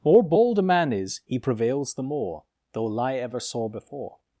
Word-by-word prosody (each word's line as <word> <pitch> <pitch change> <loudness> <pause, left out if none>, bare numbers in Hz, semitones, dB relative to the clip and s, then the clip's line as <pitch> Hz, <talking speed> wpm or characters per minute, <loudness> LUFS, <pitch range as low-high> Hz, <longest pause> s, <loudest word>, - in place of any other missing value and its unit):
More 155 +11 +8
bold 225 +7 +4
a 200 - +4
man 175 -5 +3
is, 95 0 -4
he 130 - -3
prevails 130 +2 -1
the - - -8
more, 130 - -5 0.3
Though 110 +1 -3
lie 120 +4 -2
ever 125 -1 -5
saw 115 0 -4
before. 110 - -12
130 Hz, 190 wpm, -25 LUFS, 115-150 Hz, 0.3 s, More